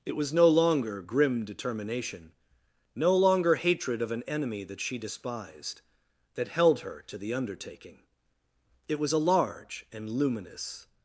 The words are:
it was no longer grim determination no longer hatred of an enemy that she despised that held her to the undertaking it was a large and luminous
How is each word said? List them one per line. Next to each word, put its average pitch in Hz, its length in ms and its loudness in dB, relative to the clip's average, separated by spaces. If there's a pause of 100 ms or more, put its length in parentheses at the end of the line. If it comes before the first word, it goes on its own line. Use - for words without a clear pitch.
it - 120 -6
was 143 180 -4
no 170 140 8
longer 151 560 4
grim 120 440 2
determination 107 840 -8 (640)
no 175 220 2
longer 185 400 4
hatred 139 480 0
of 113 100 -2
an 117 120 -4
enemy 131 400 -4
that 92 160 -12
she - 180 -6
despised 104 800 -10 (540)
that 123 140 -4
held 160 320 6
her 78 260 -12
to - 100 -12
the 104 160 -6
undertaking 98 680 -8 (880)
it 151 100 -2
was 147 140 0
a 156 120 2
large 139 680 0
and 107 180 -8
luminous 110 760 -4 (180)